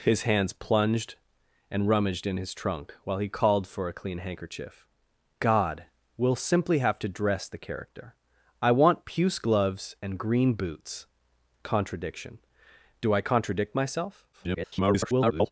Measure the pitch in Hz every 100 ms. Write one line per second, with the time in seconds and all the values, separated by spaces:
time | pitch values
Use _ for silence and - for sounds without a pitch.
0 | - 110 - 107 95 - - 107 107 113
1 | - - _ _ _ _ _ 101 101 110
2 | 98 90 101 92 92 - 101 80 71 -
3 | - 98 101 - 110 101 92 - 90 -
4 | 98 87 92 87 82 - - - _ _
5 | _ _ _ _ 117 110 87 80 - _
6 | _ - 123 127 - 175 175 156 120 -
7 | 107 92 104 98 - - - 73 - -
8 | 120 _ _ _ _ _ 117 123 156 -
9 | - - 185 - 117 104 98 95 - -
10 | 98 95 110 120 131 107 92 73 - -
11 | - _ _ _ _ _ - 110 98 90
12 | 82 - - - _ _ _ - _ _
13 | 113 101 - 123 - 95 104 135 135 -
14 | 185 - _ _ 90 90 - - 98 98
15 | - 127 117 85 101